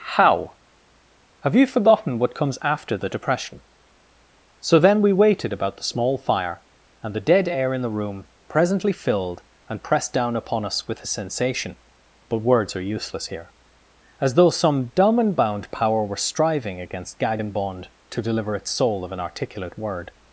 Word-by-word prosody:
"How?" - - +4 0.9
"Have - - 0
you 270 +2 +8
forgotten 220 - +4
what 125 +1 0
comes 140 -4 -2
after - - -1
the - - -4
depression?" - - -4 1.0
So 165 - +5
then 200 +5 +6
we 205 -1 +5
waited 205 - +4
about 100 0 -4
the - - -16
small 125 +3 0
fire, 90 -8 -2 0.4
and 110 -2 -7
the 110 - -3
dead 175 - +4
air 130 -6 -1
in 130 -1 -3
the 120 - -2
room 105 -3 -6 0.2
presently 190 +5 +2
filled 90 - -3 0.3
and - - -8
pressed - - 0
down 120 -2 -1
upon 115 -1 -3
us 100 - -3
with - - -7
a - - -9
sensation 125 +6 -3 0.5
(but 115 - -1
words 115 -4 +2
are 95 - -4
useless 100 +2 -6
here) - - -12 0.7
as 135 -2 +1
though 175 0 +8
some 150 -7 +1
dumb 215 +5 +5
and 215 -5 +2
bound 105 - 0
power 110 -1 +1
were 100 -1 -7
striving 140 - -1
against 90 0 -11
gag 110 0 -1
and 105 -2 -5
bond 95 -2 -5 0.2
to 120 - -4
deliver 110 -2 -2
its 100 - -5
soul 100 -4 0
of 95 - -10
an 90 - -7
articulate 90 +2 -8
word. 95 -7 -7
115 Hz, 175 wpm, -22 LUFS, 100-160 Hz, 1.0 s, you